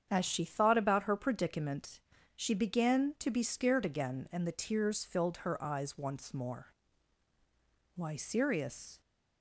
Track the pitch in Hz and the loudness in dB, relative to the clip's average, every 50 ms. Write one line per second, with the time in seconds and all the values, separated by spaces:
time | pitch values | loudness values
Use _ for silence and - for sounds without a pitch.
0 | _ _ 208 185 185 - - - 170 - - - 214 220 226 233 202 208 196 202 | _ _ 0 2 2 0 -2 -2 -4 -4 2 4 6 6 6 6 6 4 2 2
1 | 202 - 208 202 - 277 233 - 180 165 - 160 151 143 139 143 - - - - | 2 0 -2 2 2 0 0 0 -2 -2 -2 -4 -2 -2 -4 -4 -6 -12 -18 -20
2 | _ _ _ - _ _ _ - - - 226 185 226 190 - 240 233 240 262 262 | _ _ _ -20 _ _ _ -6 -2 0 2 2 0 2 2 2 4 4 4 4
3 | 277 285 302 _ - 285 220 247 233 - - - - 247 262 269 202 170 139 151 | 2 0 -2 _ -2 0 0 0 -2 -2 -4 0 2 4 4 4 2 0 -2 -2
4 | 139 127 131 131 - - - 175 175 165 165 - - - 214 214 214 208 214 - | -2 -2 -2 -6 -6 -6 -4 -2 -2 -2 -2 -6 -4 -2 0 2 2 0 0 -2
5 | - - - 185 170 180 170 - - 180 165 - - 147 147 139 143 143 - - | -8 -2 0 0 0 0 -2 -4 -4 -4 -4 -2 -2 -4 -2 -2 -4 -6 -6 -6
6 | 143 135 139 131 - - - 139 123 123 123 123 - - _ _ _ _ _ _ | -6 -6 -6 -6 -10 -8 -6 -4 -4 -4 -6 -8 -12 -20 _ _ _ _ _ _
7 | _ _ _ _ _ _ _ _ _ _ _ _ _ _ _ _ _ _ _ 180 | _ _ _ _ _ _ _ _ _ _ _ _ _ _ _ _ _ _ _ -6
8 | 170 156 156 135 - - - 220 269 294 233 156 135 127 - - - - - - | -6 -6 -6 -8 -8 -2 0 2 2 2 2 0 0 -2 -6 -10 -16 -18 -20 -20
9 | _ _ _ _ _ _ _ _ | _ _ _ _ _ _ _ _